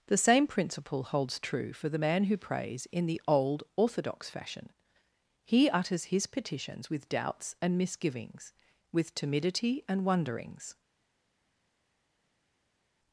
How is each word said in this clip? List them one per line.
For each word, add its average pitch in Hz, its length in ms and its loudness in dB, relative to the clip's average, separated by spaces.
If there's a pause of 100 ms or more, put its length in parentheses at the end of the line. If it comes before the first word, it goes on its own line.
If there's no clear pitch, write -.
The 202 100 4
same 262 300 6
principle 151 560 -2
holds 135 360 -2
true 120 340 -4
for - 140 -6
the 156 120 -2
man 165 260 4
who 202 120 2
prays 131 540 -6
in 175 140 0
the 165 220 -2
old 143 360 4 (120)
orthodox - 540 0
fashion. - 420 -10 (760)
He 254 240 6
utters 175 360 0
his 190 220 0
petitions - 640 -8
with 147 200 -4
doubts - 520 -2
and 180 160 2
misgivings, 151 760 -4 (380)
with 165 240 0
timidity 180 720 0
and 190 180 0
wonderings. 165 680 -2 (2500)